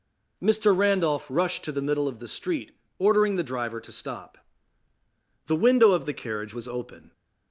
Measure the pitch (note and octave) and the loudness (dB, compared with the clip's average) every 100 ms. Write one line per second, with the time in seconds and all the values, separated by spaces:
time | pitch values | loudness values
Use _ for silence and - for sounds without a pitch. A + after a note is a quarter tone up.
0 | _ _ _ _ F#3+ G#3+ G#3+ F#3 G3+ G3 | _ _ _ _ 0 4 4 4 4 2
1 | E3 D3 - C3+ F3+ - - C#3 C#3 D3 | 2 0 -2 -2 0 -2 -4 -4 -2 0
2 | C#3+ A#2 A#2 - F#3 D#3 G#2+ _ _ _ | -2 -4 -10 -8 -4 -4 -6 _ _ _
3 | G3 G#3 G#3 F#3+ C3+ B2+ A#2+ A2+ A2+ - | 2 4 2 0 -2 -4 -4 -6 -10 -8
4 | C#3+ A2 F2+ _ _ _ _ _ _ _ | -8 -8 -12 _ _ _ _ _ _ _
5 | _ _ _ _ - D#3+ A3+ B3+ A3 F3 | _ _ _ _ -4 2 4 6 6 4
6 | C#3+ C#3 A#2+ G#2+ G#2+ A#2 A#2+ B2 A#2+ E2+ | 0 -6 -6 -6 -6 -8 -6 -6 -8 -14
7 | - _ _ _ _ | -20 _ _ _ _